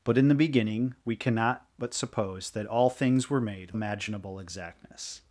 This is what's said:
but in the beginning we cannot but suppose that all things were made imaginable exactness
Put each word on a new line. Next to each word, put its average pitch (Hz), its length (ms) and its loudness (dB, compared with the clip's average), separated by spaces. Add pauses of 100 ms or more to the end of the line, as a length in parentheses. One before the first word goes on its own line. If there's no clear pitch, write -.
but 117 140 2
in 135 100 6
the 147 80 8
beginning 123 680 2
we 117 120 -2
cannot 113 460 0 (160)
but 120 160 -6
suppose 95 580 -6
that 104 140 -6
all 120 240 2
things 127 400 0
were 139 120 0
made 95 300 -8
imaginable 104 640 -6
exactness 85 920 -14